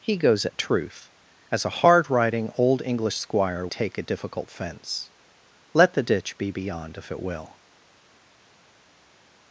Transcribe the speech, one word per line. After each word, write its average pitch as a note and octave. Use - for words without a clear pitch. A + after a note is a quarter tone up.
He G#3
goes B2
at -
truth -
as A2+
a A2+
hard F3
riding A#2
old B2+
English A2+
squire F#2
take G2+
a G2
difficult -
fence. -
Let F3
the C#3
ditch G#2+
be G2+
beyond F2
if -
it D2+
will. E2+